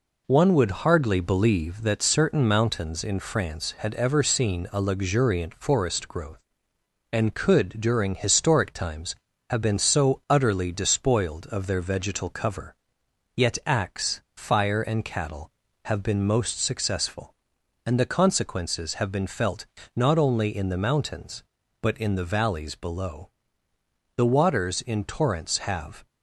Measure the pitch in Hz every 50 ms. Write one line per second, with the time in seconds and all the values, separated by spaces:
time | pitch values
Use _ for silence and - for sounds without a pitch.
0 | _ _ _ _ _ - 131 143 175 196 185 147 120 101 92 - - 160 170 170
1 | 139 110 98 92 87 87 98 92 104 117 107 87 78 85 90 107 110 110 104 -
2 | - - - 151 156 - - 151 131 110 104 107 117 110 - - 82 78 82 82
3 | - 107 98 95 - - - 113 92 80 76 82 - - - - - 110 110 -
4 | 120 127 143 151 135 - - - 127 104 90 87 87 - - 101 98 101 95 98
5 | 98 90 95 117 135 123 92 87 82 80 - _ - - 143 117 90 82 - -
6 | - - - 87 82 82 - - _ _ _ _ _ _ _ _ _ _ _ _
7 | _ _ - 113 113 107 - - - - 190 147 101 90 - 113 107 117 123 117
8 | 101 98 92 - - 101 - - - 160 160 135 98 - _ - 92 85 78 78
9 | 85 - - _ _ _ _ _ _ _ 127 113 110 110 101 98 - - - 147
10 | 139 135 131 - _ - 139 143 131 113 98 92 92 90 85 92 95 - - -
11 | - 139 123 110 95 80 76 82 - - 113 101 95 95 95 92 87 92 95 95
12 | 90 101 95 - 95 87 _ - - 113 98 - - - _ _ _ _ _ _
13 | _ _ _ _ _ _ _ - 123 117 - - _ 160 143 117 92 - _ -
14 | - - - - _ _ _ - - - 120 107 101 101 104 110 - 113 110 110
15 | 104 - - 98 80 78 - 73 76 - _ _ _ _ _ _ _ - 110 101
16 | 95 110 104 101 98 101 107 117 117 - - - - - 127 - - - 98 90
17 | - - - - - - _ _ _ _ _ _ _ _ _ _ _ 113 123 120
18 | 123 - - - 185 190 - - 101 - - 95 87 - - - 82 80 - -
19 | 107 98 95 101 95 92 - - 120 101 85 - - _ _ - - - _ 117
20 | 123 139 160 160 151 135 123 113 107 104 - 101 98 92 90 90 98 113 143 151
21 | - - - 80 - - - - _ _ _ _ _ _ _ _ - 110 107 -
22 | 110 104 98 92 90 85 107 104 113 113 92 78 78 76 - _ - 87 85 92
23 | 95 92 - 82 - _ _ _ _ _ _ _ _ _ _ _ _ _ _ _
24 | _ _ _ - 120 120 127 139 165 185 151 104 90 90 90 - - - 113 104
25 | 101 - - - 156 127 92 80 80 - - - - - 95 85 76 80 - -
26 | - _ _ _